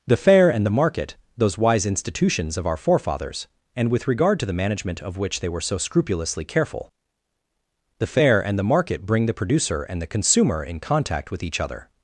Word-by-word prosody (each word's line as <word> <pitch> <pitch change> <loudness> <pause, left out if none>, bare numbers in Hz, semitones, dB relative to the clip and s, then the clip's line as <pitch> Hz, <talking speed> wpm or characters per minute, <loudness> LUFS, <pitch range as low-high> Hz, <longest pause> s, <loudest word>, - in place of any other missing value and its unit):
The 120 - +5
fair 190 +1 +7
and 110 -9 0
the 105 - +1
market, 110 - 0 0.2
those 110 -3 0
wise 115 -2 +3
institutions 100 - -1
of 90 - -5
our 80 -2 -1
forefathers, - - -1 0.3
and 120 -1 0
with 120 +2 -1
regard 165 - +2
to 125 - -4
the 90 -2 -4
management 95 -3 -3
of 95 -2 -10
which 95 -1 -3
they 90 - -3
were 85 -1 -6
so 100 - -2
scrupulously 95 - -2
careful; - - -3 1.1
the - - -1
fair - - +4
and 100 0 -2
the 100 - -1
market 110 - 0
bring 110 +2 +1
the 115 - 0
producer 150 +7 -1
and 90 -2 -8
the 85 - -7
consumer 85 -5 +3
in 85 +2 -10
contact - - -2
with - - -8
each - - -4
other. - - -7
105 Hz, 200 wpm, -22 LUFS, 90-120 Hz, 1.1 s, fair